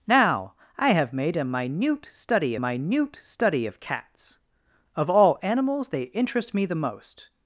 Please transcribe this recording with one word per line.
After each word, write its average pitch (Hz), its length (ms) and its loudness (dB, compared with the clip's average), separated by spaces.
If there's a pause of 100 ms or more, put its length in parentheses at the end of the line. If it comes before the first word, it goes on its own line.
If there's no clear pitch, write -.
"Now, 175 480 2 (240)
I 269 140 2
have 139 200 2
made 131 240 -2
a 143 80 -2
minute 131 640 -4
study 160 440 -2
minute 135 680 -2
study 156 440 0
of - 160 -10
cats. - 580 -10 (560)
Of 151 140 -2
all 190 320 6
animals 262 480 -2
they 135 140 -4
interest 233 500 -4
me 196 100 0
the 175 100 -4
most. 131 580 -8 (140)